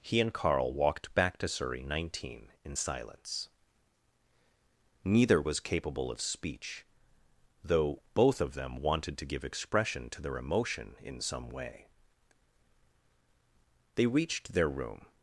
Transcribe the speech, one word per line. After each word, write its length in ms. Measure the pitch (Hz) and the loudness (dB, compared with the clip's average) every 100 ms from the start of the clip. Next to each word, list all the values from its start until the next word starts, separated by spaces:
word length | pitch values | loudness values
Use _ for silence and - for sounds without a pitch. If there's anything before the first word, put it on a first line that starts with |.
He 180 | - 113 | 2 2
and 140 | 113 | 2
Carl 400 | - 82 67 64 | 2 2 2 2
walked 400 | 69 73 - - | 2 2 2 -2
back 240 | - 90 - | 0 0 -2
to 100 | 87 | -6
Surrey 360 | - 64 64 | -4 -4 -6
nineteen 640 | 65 76 82 - 67 58 53 _ | -4 -4 -4 -8 -10 -14 -18 _
in 100 | - | -10
silence. 760 | 69 - 65 57 - - - - _ _ _ _ _ _ _ _ _ _ _ _ _ _ _ | -6 -4 -4 -8 -14 -10 -8 -8 _ _ _ _ _ _ _ _ _ _ _ _ _ _ _
Neither 380 | 95 110 120 87 | 4 6 8 6
was 180 | 73 73 | 4 -4
capable 500 | - 85 78 67 64 | -2 -2 -2 -4 -6
of 120 | 58 | -4
speech, 640 | - - 85 65 - - - _ _ _ _ _ _ _ | -6 -6 -8 -8 -12 -14 -16 _ _ _ _ _ _ _
though 360 | 85 85 73 69 _ | 2 4 4 -2 _
both 260 | - 131 127 | 6 6 6
of 140 | 71 | -2
them 260 | 69 65 64 | -2 -6 -2
wanted 360 | 71 80 78 71 | 0 0 0 -8
to 80 | |
give 180 | 71 69 | -6 -6
expression 680 | 69 - - 107 110 - 60 | -6 -8 0 2 2 -4 -10
to 100 | - | -8
their 160 | 71 65 | -6 -6
emotion 580 | 65 95 123 - 52 - | 0 0 0 -6 -10 -14
in 180 | - 65 | -12 -8
some 280 | - 131 58 | -6 -6 -8
way. 380 | 131 123 - - _ _ _ _ _ _ _ _ _ _ _ _ _ _ _ _ _ _ _ _ - | -10 -10 -12 -20 _ _ _ _ _ _ _ _ _ _ _ _ _ _ _ _ _ _ _ _ 2
They 100 | 120 | 4
reached 460 | 135 165 - - | 4 0 -6 -2
their 160 | 90 80 | 2 2
room. 360 | 67 60 50 - _ | 0 -6 -10 -18 _